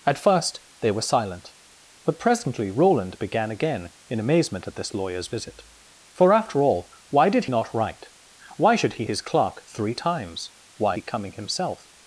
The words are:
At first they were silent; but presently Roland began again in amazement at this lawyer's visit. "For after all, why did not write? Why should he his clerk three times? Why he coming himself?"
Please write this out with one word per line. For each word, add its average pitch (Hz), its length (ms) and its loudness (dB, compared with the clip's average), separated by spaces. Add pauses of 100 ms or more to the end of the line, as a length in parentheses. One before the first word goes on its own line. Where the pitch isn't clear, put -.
At 143 120 2
first - 440 2 (180)
they 117 120 2
were 107 100 -2
silent; 101 520 -2 (520)
but 160 120 -2
presently 131 540 -2
Roland 117 480 2
began 110 320 -4
again 107 400 -4 (160)
in 117 120 -4
amazement 117 480 0
at 98 80 -12
this - 180 -8
lawyer's 90 340 -4
visit. - 360 -10 (480)
"For 180 220 6
after 220 300 2
all, 98 260 2 (200)
why 147 200 6
did 220 160 2
not 117 280 -2
write? 104 360 -4 (480)
Why 214 180 4
should 143 180 0
he 110 120 -6
his 104 160 -4
clerk - 460 -2
three 110 280 -4
times? 123 560 -6 (260)
Why 101 200 0
he 90 80 -4
coming 101 320 -8
himself?" 107 560 -8 (180)